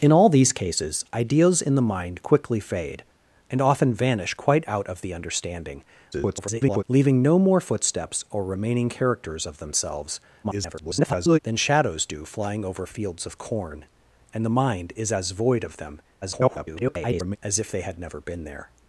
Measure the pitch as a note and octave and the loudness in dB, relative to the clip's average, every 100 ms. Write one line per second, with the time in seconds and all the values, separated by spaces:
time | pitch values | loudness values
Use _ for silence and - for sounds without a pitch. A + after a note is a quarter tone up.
0 | D3 D#3+ G#3+ C#3+ C3 - F2+ - D2+ - | 8 8 8 8 6 2 -4 -4 -4 -6
1 | - A#2 A#2 D3 F3 F3+ - C#3 A#2 - | -6 -4 2 4 6 4 2 2 2 0
2 | F2+ F2+ - D3 - A2+ - F#2+ D2+ C2+ | -6 -10 2 2 2 -4 -2 -4 -4 -10
3 | - _ _ _ _ B2+ C3+ C#3+ C3+ A2+ | -18 _ _ _ _ 2 2 4 2 2
4 | B2+ A2+ E2+ - - D3+ D#3+ G#2 G2 F2+ | 0 0 -4 -2 2 2 2 -4 -4 -8
5 | F#2+ E2+ E2 - F2 F2 D2+ C#2+ - - | -8 -8 -6 -6 -6 -8 -10 -14 -18 -20
6 | _ - F#2+ F#2 G2 A2+ C3+ G2+ - C3 | _ -2 -2 -2 -6 0 0 0 2 4
7 | C#3 B2+ C3+ F3 F#3+ F#3 - A2 - G#2+ | 4 4 4 4 4 2 0 -2 -2 -4
8 | D#2 - - G#2+ F#2+ F#2+ G#2+ A#2+ A#2+ - | -6 -8 -6 -6 -4 -2 0 0 0 0
9 | B2+ A#2 - D#2 E2 D2 D2+ D2 D#2+ D2 | 0 0 -6 -8 -8 -10 -4 -4 -4 -8
10 | D2 - _ _ G#2+ G2+ F2+ - D2+ E2+ | -8 -12 _ _ -6 -4 -6 -8 -6 0
11 | D#3 F2+ F2 D#3+ A2+ A2+ - D3 B2+ D#2+ | 0 2 4 2 2 -2 2 2 2 -2
12 | - D2+ D#2 - G2+ G#2 F#2+ F#2 F2+ - | -6 -6 -8 -6 -4 -4 -6 -6 -8 -6
13 | G2+ E2 - - - A2 E2+ D2+ - _ | -6 -6 -12 -12 -6 -6 -6 -12 -18 _
14 | _ _ _ A2 A2+ A#2+ C3+ F#2+ F2 - | _ _ _ -4 2 2 2 -2 -6 -6
15 | A2 G#2 F2+ F#2 A#2+ A#2+ E2 - D2+ D2 | -2 -2 -2 0 2 2 -2 -12 -14 -14
16 | _ _ G2 - B2+ - D#2 D#2 B2+ - | _ _ -10 2 2 2 -10 -4 -4 -2
17 | A2+ F2 F2+ G2+ G#2 G2+ G#2+ G2 E2+ E2+ | -2 -2 -2 -4 -2 -2 -2 -4 -4 -8
18 | E2+ D2+ D#2 F2 D2+ C#2+ - _ | -10 -10 -8 -8 -10 -12 -16 _